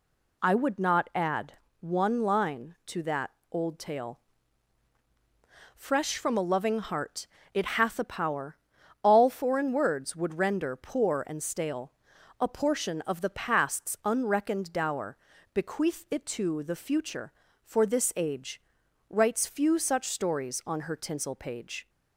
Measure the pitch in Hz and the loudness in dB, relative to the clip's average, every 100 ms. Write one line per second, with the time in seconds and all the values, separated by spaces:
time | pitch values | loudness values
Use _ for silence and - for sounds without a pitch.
0 | _ _ _ _ 180 214 277 190 185 175 | _ _ _ _ 2 4 2 2 4 4
1 | - - 160 135 147 - _ _ 170 175 | 2 -2 0 -2 -4 -16 _ _ -2 2
2 | 196 240 208 208 185 135 139 - - 180 | 2 2 2 2 0 -4 -12 -16 -8 -6
3 | 160 147 131 _ _ 170 165 156 - 143 | -2 -2 -4 _ _ -2 -2 -4 -8 -6
4 | 120 123 _ _ _ _ _ _ _ _ | -8 -12 _ _ _ _ _ _ _ _
5 | _ _ _ _ _ - - _ - 277 | _ _ _ _ _ -20 -20 _ 0 0
6 | 311 - 294 220 180 190 220 220 190 160 | 2 -2 0 2 2 2 2 -2 -2 -4
7 | 143 - - _ _ 190 190 - 226 - | -4 -10 -14 _ _ -2 -2 2 2 2
8 | 226 - 160 143 139 - _ _ - - | -6 -2 -2 -2 -8 -14 _ _ -20 0
9 | 208 214 254 - 254 269 277 254 262 143 | 8 8 8 4 0 0 0 2 2 0
10 | 135 160 170 156 190 196 147 127 - 262 | -6 -4 -4 0 0 0 -2 -6 -4 0
11 | 202 147 - 156 - - 156 127 131 _ | 2 2 -2 -6 -6 -4 -4 -4 -10 _
12 | _ - - _ 247 - 190 196 - 160 | _ -20 -20 _ -4 0 0 0 -2 -4
13 | - 175 190 - - 214 143 - - - | -4 -4 -4 -4 0 2 2 -2 -6 -4
14 | 208 247 233 202 202 196 175 170 160 143 | 0 0 2 0 0 -4 -4 -2 -2 -2
15 | 104 - _ - _ 202 - - 320 - | -6 -10 _ -20 _ -4 -4 0 0 0
16 | - 294 - - 185 151 151 170 - 302 | -6 -6 -6 -2 -2 -2 -4 -8 -2 -2
17 | - 131 113 _ _ _ _ 220 220 247 | -2 -10 -12 _ _ _ _ 2 2 2
18 | - - 160 135 - - _ _ _ _ | 0 0 -2 -2 -8 -14 _ _ _ _
19 | _ 196 220 233 - - 302 320 - 262 | _ 2 2 2 -4 2 2 2 2 -2
20 | - - 185 151 131 - - 160 151 156 | -2 -2 0 -2 -4 -8 -6 -6 -4 -8
21 | - 147 139 131 - 120 - - - _ | -6 -6 -6 -8 -8 -10 -10 -12 -12 _
22 | _ | _